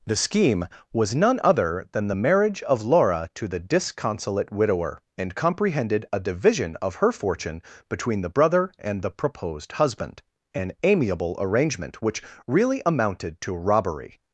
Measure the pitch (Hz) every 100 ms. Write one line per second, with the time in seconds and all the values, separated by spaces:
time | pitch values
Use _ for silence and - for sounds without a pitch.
0 | - 107 - 208 175 92 87 - _ 113
1 | 104 127 214 262 175 156 87 87 - 110
2 | 104 95 123 196 214 196 - 123 110 170
3 | 113 82 82 - 104 87 87 170 - -
4 | 113 104 - 98 - 101 107 90 82 -
5 | _ - 92 - 165 180 208 151 113 107
6 | - 101 95 87 190 208 87 82 92 -
7 | 220 233 98 82 - 80 - - _ 98
8 | 120 104 87 135 160 175 190 _ 104 101
9 | 95 - 147 - 90 76 - - 151 107
10 | 71 - _ _ _ - 92 - 185 202
11 | 110 85 85 90 98 110 156 90 71 -
12 | 110 - - - - 151 254 269 170 151
13 | 107 90 90 80 - 87 92 107 95 76
14 | 57 _ _